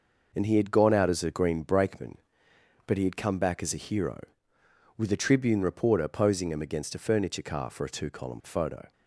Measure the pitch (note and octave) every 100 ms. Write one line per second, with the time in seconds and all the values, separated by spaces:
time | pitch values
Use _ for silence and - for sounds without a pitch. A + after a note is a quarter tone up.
0 | _ _ _ - G#2 G#2+ G2+ G#2+ G#2+ G#2+
1 | F2+ F2 E2+ - F2 E2 D#2 F#2+ G2 -
2 | A1+ - _ _ _ _ _ _ - F#2+
3 | F#2+ - G#2+ F#2+ F#2 F2 E2 D2+ - G#2
4 | D#2+ - - _ _ _ _ _ _ -
5 | G#2+ G2+ - C3+ B2+ G#2+ F2+ - A#2+ G2+
6 | D2+ - G#2 F#2+ F2 D2+ D2+ D#2 C#2+ -
7 | - A2 F#2 - - D2+ B1 - C#2+ -
8 | D2+ - C2 A#1 - F#2 D2+ - - _